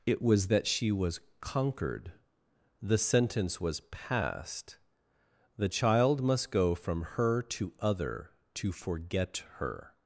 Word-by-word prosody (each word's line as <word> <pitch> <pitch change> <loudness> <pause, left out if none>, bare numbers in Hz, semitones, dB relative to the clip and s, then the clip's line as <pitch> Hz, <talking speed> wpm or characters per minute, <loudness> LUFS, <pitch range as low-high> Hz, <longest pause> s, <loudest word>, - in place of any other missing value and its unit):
It - - +1
was 105 -5 +4
that 105 0 +3
she 110 -3 +2
was 90 -4 -1 0.2
conquered. 135 0 -3 0.7
The 110 +2 +3
sentence 110 -5 +2
was 85 -4 -3
passed. - - -5 0.8
The 100 -1 0
child 120 +8 +4
must 130 0 +1
go 90 -2 +3
from 85 -1 -4
her 115 +8 +1
to 110 -6 -5
other 105 -5 -2 0.2
to 100 - -2
forget 90 +1 -4
her. - - -7
105 Hz, 125 wpm, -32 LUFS, 90-120 Hz, 0.8 s, was